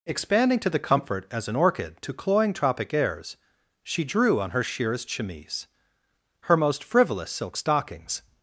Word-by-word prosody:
Expanding 245 +4 +2
to 190 - 0
the 155 -4 0
comfort 100 -11 0
as 115 -1 -5
an 105 - -4
orchid 180 +5 +1
to - - -7
cloying 205 +1 +2
tropic 135 -3 -1
airs, 150 - -1 0.5
she 165 - -2
drew 215 - +3
on 95 - -4
her 125 0 0
sheerest 120 0 -3
chemise, 90 -10 -6 0.8
her 170 - +5
most 145 -2 0
frivolous 245 +2 +3
silk - - -6
stockings. - - -1
145 Hz, 155 wpm, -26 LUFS, 120-200 Hz, 0.8 s, her